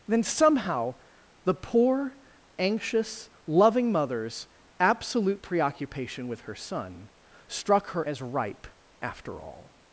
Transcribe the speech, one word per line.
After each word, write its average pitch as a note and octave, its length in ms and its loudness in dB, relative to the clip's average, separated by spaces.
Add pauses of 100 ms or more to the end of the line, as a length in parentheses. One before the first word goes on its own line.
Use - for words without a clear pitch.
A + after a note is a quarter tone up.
Then A3+ 160 2
somehow F3+ 720 2 (480)
the F#3 100 2
poor, C4 640 2 (420)
anxious, A3 720 -2 (180)
loving A3 440 6
mother's B2 560 -2 (320)
absolute G3+ 640 2
preoccupation C#3 840 -4
with A#2 140 -8
her G#2+ 140 -12
son F#2+ 540 -10 (380)
struck - 420 0
her E3 180 -4
as C#3+ 160 -4
ripe B2 460 -6 (340)
after F2 400 -10
all. - 380 -18 (140)